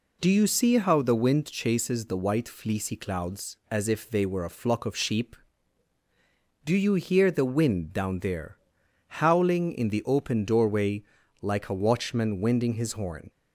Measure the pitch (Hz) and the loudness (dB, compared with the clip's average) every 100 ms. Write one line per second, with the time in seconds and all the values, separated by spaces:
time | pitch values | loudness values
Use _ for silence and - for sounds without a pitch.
0 | _ _ 175 202 208 - 240 240 190 156 | _ _ 2 4 2 2 4 2 4 2
1 | 127 117 127 147 147 - 117 117 - 120 | 4 2 4 2 -2 -6 -2 -2 -2 -6
2 | 110 92 98 110 120 - 110 107 - 104 | -4 -4 0 -2 -4 -10 -4 -4 -4 -8
3 | - 92 90 101 - - _ 107 104 107 | -6 -4 -6 -8 -14 -16 _ -4 -2 -2
4 | - 107 98 95 85 - 117 117 113 - | -2 -2 -2 -2 -6 -4 -2 -2 -4 -6
5 | - 110 117 - _ _ _ _ _ _ | -2 -2 -4 -12 _ _ _ _ _ _
6 | _ _ _ _ _ _ 143 196 202 190 | _ _ _ _ _ _ 0 2 2 0
7 | - 185 190 160 131 131 151 92 80 98 | 2 4 4 2 0 2 2 2 -2 -4
8 | 95 92 98 85 76 - _ _ _ _ | -4 -2 -4 -4 -8 -18 _ _ _ _
9 | _ - 156 175 180 175 170 - 113 104 | _ 0 2 4 2 2 -2 -2 -2 0
10 | 127 139 - 117 101 113 110 104 101 101 | 0 -2 0 -2 2 2 2 2 0 -4
11 | _ _ _ _ 98 101 - 95 104 120 | _ _ _ _ -4 -4 -4 0 2 0
12 | - 117 110 98 110 123 117 110 117 107 | -2 -2 -2 0 0 0 0 -2 -6 -6
13 | 95 78 95 _ _ | -8 -8 -16 _ _